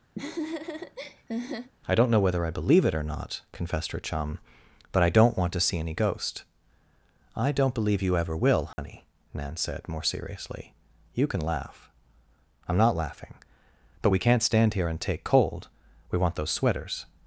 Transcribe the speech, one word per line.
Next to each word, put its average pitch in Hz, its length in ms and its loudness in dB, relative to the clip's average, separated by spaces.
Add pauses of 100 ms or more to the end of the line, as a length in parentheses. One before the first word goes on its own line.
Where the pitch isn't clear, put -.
(1900)
"I 95 80 0
don't 117 160 4
know 113 100 4
whether 90 260 2
I 82 40 0
believe 120 360 4
it 87 80 2
or 78 80 0
not," 76 400 -6 (100)
confessed 82 400 -4
her - 80 -6
chum. 78 380 -4 (520)
"But 92 120 4
I 87 80 6
don't 113 260 6
want 90 160 0
to 87 80 -4
see - 160 -2
any 80 160 -4
ghost." - 520 -4 (920)
"I 127 160 0
don't 135 220 2
believe 104 260 2
you 92 160 2
ever 85 180 0
will, 92 320 2
honey," - 380 -10 (300)
Nan 73 240 -6
said, 73 280 -6
more 80 160 -6
seriously. - 720 -8 (400)
"You 127 140 2
can 98 140 -2
laugh" 78 500 -4 (760)
"I'm 87 100 2
not 110 180 4
laughing: - 380 -6 (680)
But 104 100 4
we 95 100 4
can't 120 260 4
stand 110 300 2
here 90 120 0
and 82 140 -4
take - 240 -4
cold. 85 420 2 (420)
We 90 100 0
want 87 180 2
those 78 140 -4
sweaters." - 560 -2 (200)